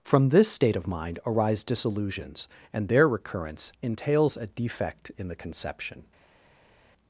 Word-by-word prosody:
"From 135 -1 +4
this 210 +9 +7
state 110 - +4
of 95 -2 -6
mind 85 -2 -7
arise 110 -2 +1
disillusions 105 -5 -2 0.3
and - - -4
their - - +7
recurrence 80 -1 -2
entails 145 +5 +1
a 115 - -8
defect 120 +3 -7
in 95 - -9
the 85 - -10
conception. - - -6
110 Hz, 135 wpm, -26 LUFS, 95-130 Hz, 0.3 s, this